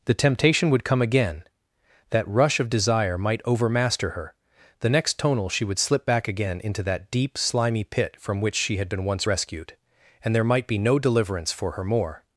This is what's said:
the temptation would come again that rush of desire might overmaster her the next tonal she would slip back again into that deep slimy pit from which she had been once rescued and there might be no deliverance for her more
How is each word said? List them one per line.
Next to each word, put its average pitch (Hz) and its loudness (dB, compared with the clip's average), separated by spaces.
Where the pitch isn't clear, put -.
the 123 2
temptation 151 2
would 131 2
come 127 0
again 110 0
that 110 0
rush 127 2
of 123 -2
desire 107 2
might 107 -2
overmaster 120 0
her 80 -10
the 113 0
next 151 0
tonal 123 0
she - -4
would 98 -4
slip - 0
back 117 0
again 95 -4
into 107 -4
that 95 -6
deep 127 -2
slimy 117 0
pit - -2
from 101 -4
which 107 -2
she - -2
had 95 -4
been 95 -4
once 98 -2
rescued 87 -4
and 113 2
there 113 4
might 123 2
be 107 0
no 120 2
deliverance 101 0
for 92 -4
her 95 -8
more 95 -2